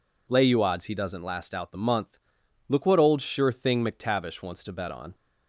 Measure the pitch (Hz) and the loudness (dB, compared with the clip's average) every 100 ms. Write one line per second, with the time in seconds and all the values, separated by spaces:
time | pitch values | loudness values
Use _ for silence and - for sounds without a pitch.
0 | _ _ _ 127 135 120 98 87 - 101 | _ _ _ 4 6 4 2 0 -6 -6
1 | 95 90 87 90 - 92 87 90 113 113 | -4 -6 -8 -8 -8 -10 -10 -4 0 0
2 | 98 _ _ _ _ _ - 139 190 185 | -2 _ _ _ _ _ -2 0 4 6
3 | 151 151 - - 135 117 135 123 113 - | 6 4 -2 0 0 2 0 0 0 -4
4 | 117 101 82 - 92 87 - 92 87 64 | -4 -4 -4 -10 -12 -12 -12 -8 -8 -10
5 | 78 - _ _ | -14 -18 _ _